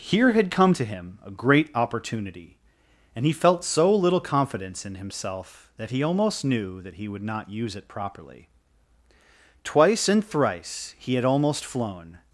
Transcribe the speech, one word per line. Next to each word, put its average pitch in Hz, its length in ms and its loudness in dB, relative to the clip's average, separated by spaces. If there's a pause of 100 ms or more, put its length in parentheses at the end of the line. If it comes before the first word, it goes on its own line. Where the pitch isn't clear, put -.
Here 240 280 4
had 214 180 4
come 190 240 6
to 131 140 2
him 92 320 -12 (100)
a 101 40 -14
great 139 440 4
opportunity, 104 800 -4 (580)
and 120 120 -4
he 160 80 2
felt 175 320 2
so 180 280 4
little 175 280 2
confidence 104 640 -4
in 98 100 -10
himself 95 800 -10
that 110 140 -10
he 131 120 -2
almost 190 440 0
knew 98 380 -2
that 90 120 -14
he 104 140 -8
would 101 120 -8
not 107 300 -8
use 110 240 -6
it 98 140 -14
properly. 82 580 -12 (1160)
Twice 180 420 4
and 208 200 2
thrice 104 680 -4
he 123 180 -4
had 123 100 0
almost 143 400 2
flown 90 540 -8 (140)